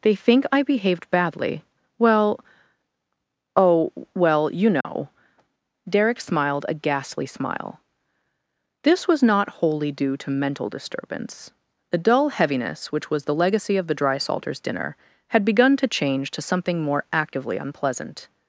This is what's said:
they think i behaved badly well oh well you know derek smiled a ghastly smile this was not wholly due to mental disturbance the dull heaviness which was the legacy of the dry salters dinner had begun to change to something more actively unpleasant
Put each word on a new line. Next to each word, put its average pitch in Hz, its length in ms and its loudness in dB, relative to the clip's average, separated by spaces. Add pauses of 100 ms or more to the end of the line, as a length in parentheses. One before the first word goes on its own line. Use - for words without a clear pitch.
they 214 140 2
think 247 360 4
i 277 120 2
behaved 196 480 0
badly 175 520 -2 (340)
well 214 420 4 (1120)
oh 175 380 4 (240)
well 160 340 2
you 202 200 2
know - 400 -4 (800)
derek 208 340 0
smiled 143 460 -2
a 160 60 -4
ghastly 139 520 -4
smile - 560 -8 (1000)
this 349 260 2
was 311 120 4
not 208 380 2
wholly 151 320 0
due 139 240 -2
to 139 140 -10
mental 139 400 -2
disturbance - 840 -10 (380)
the 175 80 0
dull 254 320 4
heaviness 135 640 -2
which 151 160 -4
was 147 160 -2
the 147 100 0
legacy 196 400 0
of 180 120 -2
the 147 120 -2
dry 139 180 0
salters - 440 -6
dinner - 340 -6 (340)
had 220 140 2
begun 240 320 6
to 262 120 0
change 135 440 -2
to - 100 -8
something 175 400 -2
more 143 300 0
actively 156 460 -4
unpleasant - 720 -6 (180)